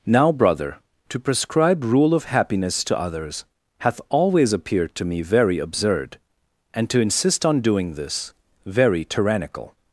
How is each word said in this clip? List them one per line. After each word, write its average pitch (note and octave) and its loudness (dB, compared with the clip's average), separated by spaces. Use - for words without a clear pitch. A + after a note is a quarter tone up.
"Now, C3+ 4
brother, E2+ 0
to B2+ -6
prescribe D#3+ 0
rule C#3 4
of E3 0
happiness G2 -2
to - -2
others D#2+ -8
hath - -2
always D#3 2
appeared F2+ -2
to - -6
me E2+ -2
very F#2 2
absurd, D#2+ -4
and A2+ -4
to B2 2
insist A2+ 0
on D3+ 2
doing G2 0
this, - -10
very G2 2
tyrannical. G2 -4